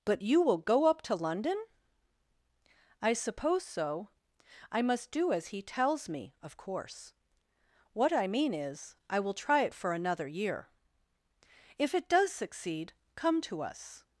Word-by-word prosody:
"But 205 -1 +1
you 275 +12 +6
will 325 - +5
go 230 - +4
up 320 0 +6
to 215 - 0
London?" 200 - -2 1.4
"I 220 +2 +4
suppose 300 +10 0
so. 160 +4 -4 0.6
I 220 - +2
must 245 0 0
do 340 +4 +1
as 170 0 -1
he 200 0 -7
tells 270 +8 0
me, - - -8
of - - -15
course. - - -9 0.8
What 260 +8 +3
I 195 - +3
mean 260 +7 +1
is, 145 0 -7
I 195 - +2
will 200 0 -2
try 290 +9 +4
it - - 0
for 180 -3 -2
another 170 -2 -2
year." 185 +9 -4 1.1
"If 290 +4 +1
it 360 -1 0
does 375 +2 +6
succeed, 175 - -6 0.2
come 325 0 +2
to - - -6
us." - - -10
225 Hz, 155 wpm, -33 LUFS, -, 1.4 s, you